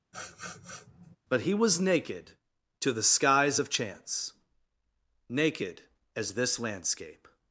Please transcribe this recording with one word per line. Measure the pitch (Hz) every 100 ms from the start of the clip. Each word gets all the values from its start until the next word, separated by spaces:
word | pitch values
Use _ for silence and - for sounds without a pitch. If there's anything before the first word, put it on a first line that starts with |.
| _ - - - - - - - - - - - _
But | 123
he | 160
was | 202 226 170
naked | 185 170 - 92 - _ _ _ _ _
to | 135
the | 110
skies | - - 143 139 143 139
of | 127
chance | - 110 - - - - - _ _ _ _ _ _ _ _ _
naked | 123 160 151 95 82 - _ _
as | - 101
this | 98 123 -
landscape. | 117 98 82 - 80 - - _ _